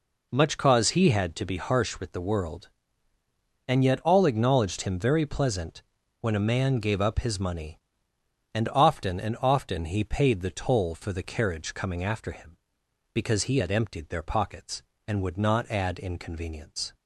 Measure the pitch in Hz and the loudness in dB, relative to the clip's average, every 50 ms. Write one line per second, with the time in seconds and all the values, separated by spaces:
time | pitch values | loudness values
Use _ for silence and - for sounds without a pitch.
0 | _ _ _ _ _ _ - 127 156 151 - - - 143 123 117 107 - - 170 | _ _ _ _ _ _ 2 2 2 2 2 2 4 6 6 6 4 2 4 4
1 | 190 170 107 104 92 85 82 - 104 92 95 87 - - 127 127 113 - - - | 4 6 4 4 0 -2 -4 -6 -4 -4 -4 -6 -2 0 2 2 2 0 -4 -10
2 | - - - 90 87 95 110 101 90 80 80 90 - _ _ _ _ _ _ _ | -10 -8 -8 -6 -2 -2 -2 -2 -2 -4 -8 -12 -16 _ _ _ _ _ _ _
3 | _ _ _ _ _ _ _ _ _ _ _ _ _ - 127 135 131 131 131 127 | _ _ _ _ _ _ _ _ _ _ _ _ _ 0 2 4 4 4 2 2
4 | - 160 180 196 190 151 113 107 117 131 139 131 110 90 - - - 104 92 90 | 4 4 6 6 6 4 4 4 2 4 4 4 2 2 -2 -4 -4 -4 -2 0
5 | - 123 151 160 156 143 - - 143 131 98 92 82 - _ - _ _ _ _ | 0 2 2 2 0 -2 -2 -2 -2 -2 -2 -4 -8 -8 _ -18 _ _ _ _
6 | _ _ _ _ - 113 107 101 101 110 120 127 135 135 135 120 104 104 104 92 | _ _ _ _ -2 0 0 2 2 2 2 2 2 2 0 0 0 0 0 2
7 | 98 110 - - - 120 104 95 98 90 85 82 78 76 76 _ _ _ _ _ | 2 0 0 0 -2 -2 -4 -2 -4 -4 -4 -6 -8 -12 -14 _ _ _ _ _
8 | _ _ _ _ _ _ _ _ _ _ - 110 113 - - 135 143 160 151 - | _ _ _ _ _ _ _ _ _ _ -4 -4 -2 0 4 4 4 4 4 0
9 | - 98 87 92 107 107 117 - - 127 139 131 - - 92 80 82 80 92 107 | -4 -4 -4 -4 -4 -6 -4 -2 0 0 0 0 -2 -4 -6 -6 -4 -4 -2 -2
10 | 101 _ - - 143 135 117 90 87 90 - - - - 131 113 92 82 82 - | -2 _ 0 2 2 2 2 0 -2 -6 -6 -4 -2 0 2 2 2 -2 -4 -6
11 | - 107 92 92 - - - - 113 98 82 80 - - - - - 98 87 87 | -8 -6 -6 -6 -8 -6 -2 -2 0 0 -2 -4 -10 -10 -8 -6 -6 -4 -4 -4
12 | 90 101 110 - - - - - - 80 82 _ _ _ _ _ _ _ _ _ | -2 -4 -4 -4 -6 -10 -12 -10 -18 -20 -20 _ _ _ _ _ _ _ _ _
13 | _ _ _ 117 110 - 113 101 - - 131 135 95 82 98 110 117 - - 82 | _ _ _ -4 0 0 0 0 0 0 0 0 0 0 0 0 0 -2 -6 -14
14 | 78 - - 82 - - - 110 101 - - - _ - - - _ _ _ _ | -10 -8 -8 -8 -6 -2 0 0 0 -2 -6 -18 _ -12 -12 -12 _ _ _ _
15 | _ - 104 101 92 92 85 98 104 107 110 117 117 - 117 101 92 90 87 - | _ -4 -2 -2 -2 -2 -2 0 2 2 2 0 0 -2 -2 -2 -2 -2 -4 -6
16 | - 92 87 82 - - 82 80 85 82 80 76 76 - _ - - - _ _ | -8 -8 -8 -8 -8 -10 -8 -8 -8 -8 -8 -10 -14 -12 _ -10 -10 -10 _ _
17 | _ | _